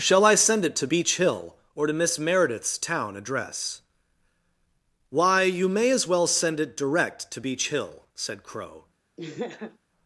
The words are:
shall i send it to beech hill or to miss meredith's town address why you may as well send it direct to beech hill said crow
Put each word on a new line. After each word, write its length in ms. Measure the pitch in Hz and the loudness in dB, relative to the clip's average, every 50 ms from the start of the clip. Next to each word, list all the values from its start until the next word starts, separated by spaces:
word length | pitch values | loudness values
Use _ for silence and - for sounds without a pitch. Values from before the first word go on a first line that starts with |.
shall 240 | - - 185 190 208 | 4 6 6 6 8
i 80 | 214 208 | 6 6
send 320 | 196 - - 226 220 180 | 6 4 4 2 2 0
it 100 | 151 - | -2 -2
to 100 | - 151 | -2 -2
beech 320 | 127 160 175 156 - - | 0 0 0 0 0 0
hill 400 | - 180 170 120 92 85 85 - _ _ _ _ | 2 0 0 0 -2 -8 -14 -18 _ _ _ _
or 120 | 151 151 | -2 -2
to 60 | 151 151 | -2 0
miss 240 | 160 170 165 - 147 | 0 0 0 0 -2
meredith's 600 | 151 160 180 190 175 135 117 101 - - - - | 0 2 2 2 2 2 0 -6 -6 -6 -6 -6
town 380 | - - 170 156 120 104 98 | -6 -4 -4 -4 -4 -6 -8
address 640 | 98 101 113 135 123 101 - - - - - - - _ _ _ _ _ _ _ _ _ _ _ _ _ _ _ _ _ _ _ _ _ _ _ _ _ _ | -10 -8 -6 -6 -6 -6 -6 -10 -8 -8 -8 -10 -12 _ _ _ _ _ _ _ _ _ _ _ _ _ _ _ _ _ _ _ _ _ _ _ _ _ _
why 340 | 127 147 170 185 190 190 190 | 0 2 4 4 4 4 4
you 240 | 185 185 175 185 | 2 2 2 0
may 240 | 185 190 208 233 254 | 0 2 2 2 2
as 160 | 262 226 - | 2 2 2
well 180 | 156 180 175 170 | 2 2 2 2
send 360 | 160 - - 180 165 160 151 | 2 2 0 0 0 0 -2
it 160 | 156 135 117 | -4 -4 -4
direct 540 | - 143 135 151 175 147 101 - - - _ | -4 -2 0 2 2 0 0 -4 -12 -16 _
to 100 | - 120 | -12 -8
beech 320 | 117 135 127 123 - - | -6 -6 -4 -4 -4 -2
hill 340 | 147 139 107 85 76 - _ _ _ | -2 -4 -4 -6 -12 -20 _ _ _
said 280 | - - - 110 101 | -10 -10 -10 -10 -12
crow 420 | _ - - 110 92 - 80 78 _ _ _ _ _ _ _ - 170 156 - 147 226 - - - 220 220 _ _ _ _ _ _ _ | _ -14 -12 -12 -12 -12 -16 -20 _ _ _ _ _ _ _ -14 -14 -12 -10 -10 -10 -10 -10 -14 -16 -16 _ _ _ _ _ _ _